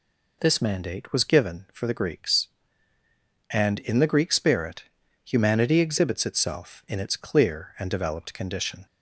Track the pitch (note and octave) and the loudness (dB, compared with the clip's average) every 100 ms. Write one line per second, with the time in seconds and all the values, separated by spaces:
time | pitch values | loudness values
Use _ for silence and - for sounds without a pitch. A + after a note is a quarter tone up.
0 | _ _ _ _ E3 - A2 F#2+ F2+ F#2+ | _ _ _ _ 0 2 0 -2 -4 -8
1 | - C3 - D#3 G2+ E2+ - - A#2+ A#2 | -4 -4 4 4 4 -8 -16 -6 -4 -2
2 | F#2 D#2 - - - _ _ _ _ _ | -2 -4 -2 -2 -2 _ _ _ _ _
3 | _ _ _ _ _ A2 G#2 G#2 - A2+ | _ _ _ _ _ 0 0 -2 0 2
4 | D3+ D3 E3 - E3+ G#2 D#2+ - - _ | 2 2 0 0 2 0 -2 -12 -20 _
5 | _ _ - B2 G#2+ A2 A#2+ E3 E3 D3 | _ _ -2 2 4 4 4 2 2 0
6 | D3+ - A2 - - D#2+ - - - G2 | -2 0 -4 -4 -4 -6 -14 -20 -8 -6
7 | F#2+ - - D#3 G#2+ D#2 - - F#2 F#2+ | -4 -6 2 4 4 0 -12 -8 -4 -2
8 | E2+ D#2 - - F#2 F#2+ - F2 F#2+ _ | -2 -4 -10 -8 -6 -4 -6 -10 -20 _